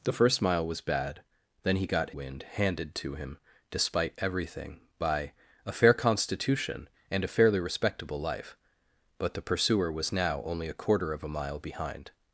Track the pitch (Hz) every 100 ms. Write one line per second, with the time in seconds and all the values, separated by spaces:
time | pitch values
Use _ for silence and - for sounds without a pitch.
0 | - 117 120 - 95 87 82 82 - 71
1 | 69 - _ _ _ _ 95 95 95 85
2 | 78 71 67 69 - - 101 85 80 -
3 | 71 71 69 78 _ _ _ - - 87
4 | 82 - 95 92 82 73 73 76 _ _
5 | 82 76 73 _ _ _ - - 117 120
6 | 120 107 - 95 - 135 - - 80 _
7 | _ 98 90 - 113 101 87 - 107 -
8 | 78 73 78 - - - _ _ _ _
9 | _ _ 87 - - 87 - 110 85 78
10 | 78 95 90 71 80 85 80 - - 104
11 | 82 76 76 73 69 73 78 - 73 69
12 | - _ _